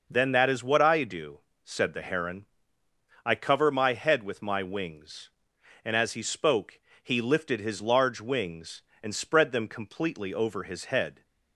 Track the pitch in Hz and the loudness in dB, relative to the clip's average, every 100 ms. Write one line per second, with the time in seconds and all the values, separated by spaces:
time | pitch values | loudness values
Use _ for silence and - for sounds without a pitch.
0 | _ 120 135 127 131 127 127 147 151 165 | _ 0 4 4 4 2 2 4 6 4
1 | 117 87 73 71 _ _ - - 92 80 | 0 -6 -10 -14 _ _ -14 -2 -2 -2
2 | 78 92 87 95 104 _ _ _ _ _ | -4 -4 -4 -8 -16 _ _ _ _ _
3 | _ _ 117 113 - 139 151 135 131 117 | _ _ -2 -2 2 4 4 4 0 2
4 | 156 143 101 95 104 98 92 101 90 76 | 2 0 0 -8 -2 -2 -2 -4 -6 -10
5 | 78 - - _ _ _ _ - 117 113 | -18 -20 -20 _ _ _ _ -12 -2 0
6 | 113 117 107 - 160 117 - - _ _ | 0 -2 -8 0 2 2 0 -20 _ _
7 | - 120 117 151 - 113 107 95 104 123 | -2 -2 2 0 0 -2 -2 -4 2 4
8 | 131 113 110 135 92 82 82 - _ _ | 4 -2 -4 -2 -2 -8 -14 -18 _ _
9 | 107 101 - 160 147 123 110 - 104 - | -8 -8 2 4 4 0 -4 -8 -12 -4
10 | 165 107 98 92 113 101 87 87 - 131 | -4 -4 -6 -2 -2 -2 -8 -10 -2 -2
11 | 80 - _ _ _ | -2 -8 _ _ _